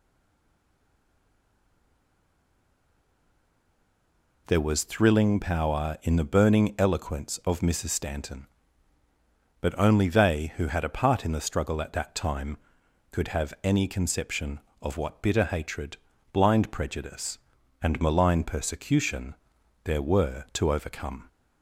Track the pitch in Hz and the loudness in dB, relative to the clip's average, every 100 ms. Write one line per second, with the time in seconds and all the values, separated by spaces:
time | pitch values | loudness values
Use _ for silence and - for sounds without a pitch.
0 | _ _ _ _ _ _ _ _ _ _ | _ _ _ _ _ _ _ _ _ _
1 | _ _ _ _ _ _ _ _ _ _ | _ _ _ _ _ _ _ _ _ _
2 | _ _ _ _ _ _ _ _ _ _ | _ _ _ _ _ _ _ _ _ _
3 | _ _ _ _ _ _ _ _ _ _ | _ _ _ _ _ _ _ _ _ _
4 | _ _ _ _ - 85 76 76 - - | _ _ _ _ 0 0 2 -2 -4 4
5 | 110 107 107 104 95 85 78 76 78 78 | 6 6 4 0 -2 -2 0 0 -4 -4
6 | - 85 76 98 107 107 104 - 98 82 | 0 2 4 4 6 6 2 2 2 2
7 | - 73 - - - 87 87 82 78 - | -4 -8 -8 -6 -2 0 0 0 -4 -6
8 | 73 71 - 69 69 _ _ _ _ _ | -6 -8 -10 -14 -18 _ _ _ _ _
9 | _ _ _ _ _ _ 90 - 104 107 | _ _ _ _ _ _ -4 2 4 6
10 | 95 101 101 76 80 - 80 80 73 - | 4 4 4 2 -4 -4 -2 -2 -4 0
11 | 131 123 85 78 - - 76 78 76 85 | 0 0 -2 -4 -4 -4 -2 -4 -4 -6
12 | 76 - 82 69 71 76 _ _ _ _ | -6 -6 -4 -4 -8 -10 _ _ _ _
13 | _ - 80 85 73 - 95 98 95 98 | _ -6 -4 -4 -4 -4 0 2 0 -2
14 | 87 - - - 73 69 _ _ 73 80 | -2 -4 -6 -6 -6 -8 _ _ -8 -6
15 | 76 - 107 110 98 85 82 - 73 - | -8 -4 0 2 0 -2 -6 -10 -10 -14
16 | _ _ _ 95 98 110 95 - 71 71 | _ _ _ 2 4 4 2 -4 -6 -6
17 | 67 - - - _ _ _ _ 82 80 | -12 -10 -12 -12 _ _ _ _ -2 2
18 | 82 80 90 85 78 76 - - - 143 | 2 4 4 4 0 -4 -6 -10 0 0
19 | - 64 64 - _ _ _ _ - 76 | 0 -6 -12 -16 _ _ _ _ -2 -2
20 | 71 98 73 65 - - 80 73 - - | 2 2 2 -4 -10 -2 0 0 -4 -10
21 | 71 65 - _ _ _ | -10 -10 -16 _ _ _